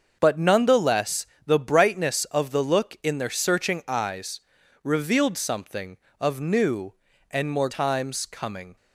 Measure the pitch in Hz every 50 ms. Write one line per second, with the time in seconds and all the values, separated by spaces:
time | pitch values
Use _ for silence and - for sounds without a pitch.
0 | _ _ _ _ - 156 147 156 165 180 190 226 240 233 262 240 175 135 117 107
1 | 104 - - - - _ _ _ _ 143 151 151 131 120 147 165 185 214 196 185
2 | 170 143 - - - - - 147 147 135 131 143 139 135 160 196 220 _ - _
3 | - 156 147 143 127 117 - - - - 180 180 - - 185 165 - - 131 120
4 | 107 98 95 95 95 - - - _ _ _ _ _ _ _ _ _ 139 151 156
5 | 147 156 226 269 285 262 175 - - - 120 104 98 - - 101 95 92 92 _
6 | _ _ _ _ 139 147 139 131 143 160 196 233 226 156 120 104 92 98 _ _
7 | _ _ _ _ _ _ - 139 147 147 147 143 139 131 - - 143 139 135 131
8 | 131 135 131 - - - - - - 110 101 95 92 90 90 _ _ _